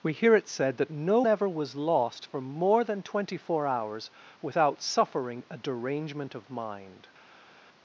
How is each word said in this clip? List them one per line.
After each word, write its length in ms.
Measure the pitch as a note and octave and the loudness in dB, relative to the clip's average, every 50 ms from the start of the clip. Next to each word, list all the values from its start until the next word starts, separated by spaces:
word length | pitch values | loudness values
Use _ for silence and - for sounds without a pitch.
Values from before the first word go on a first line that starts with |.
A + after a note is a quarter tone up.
| - | 0
We 100 | E3 D3+ | -2 0
hear 220 | - A3+ A#3 A3 | 4 6 8 8
it 120 | G3+ - | 6 4
said 300 | - - - C#3 C3+ B2+ | 0 -2 0 0 0 2
that 120 | A#2+ D3+ - | 0 -2 -2
no 320 | D#3 D3 D3+ F3 G#3 A#3+ B3+ | -2 -4 0 2 4 4 6
ever 220 | A3+ G#3+ F3 G3+ G3 | 4 4 2 2 -2
was 260 | E3+ D#3 D3 B2+ B2 | -2 -4 -6 -4 -4
lost 520 | C#3+ D3 D#3+ E3 C#3 A#2+ A#2 - - - | -4 0 2 4 4 2 0 -2 -10 -16
for 140 | - - C#3 | -10 -8 -8
more 440 | C3 C3 C#3 D#3 F3 G3 G#3+ A#3 A#3+ | -8 -6 -4 0 2 4 4 4 2
than 180 | A3+ G#3 G3 | 0 -4 -6
twenty 340 | F3 - - G#3 G3+ - F#3+ | -6 -4 -4 -4 -4 -4 -8
four 300 | D#3+ - - E3+ D#3 D3 | -10 -4 -2 -2 0 0
hours 440 | C#3+ B2+ A#2+ A2 G#2+ G#2 A2 - - _ - - - - _ | 0 0 0 -2 -4 -6 -10 -10 -14 _ -20 -20 -20 -16 _
without 400 | - C#3+ B2 E3+ D#3 C#3+ - - | -10 -2 2 4 4 4 2 -2
suffering 640 | - - - A#3 G#3+ - - D#3 B2+ B2 A#2+ B2 - _ | -6 -2 2 2 2 2 0 -6 -4 -4 -8 -10 -12 _
a 80 | F3 B2 | -14 -8
derangement 800 | - D3 B2+ A#2+ A#2 C3 C#3+ D3 D#3 D3+ C#3+ D3 C#3 B2+ - | -6 -6 -4 -4 -4 -4 -4 -4 -4 -6 -8 -8 -10 -8 -10
of 120 | B2 G2+ - | -14 -14 -10
mind. 600 | C3 A#2+ A2+ A2 G2+ G2 G2 F#2+ F#2 - - - _ - - - - - - - - - - - _ _ | -10 -8 -8 -8 -10 -12 -14 -18 -20 -20 -20 -20 _ -20 -20 -20 -20 -20 -20 -20 -20 -20 -20 -20 _ _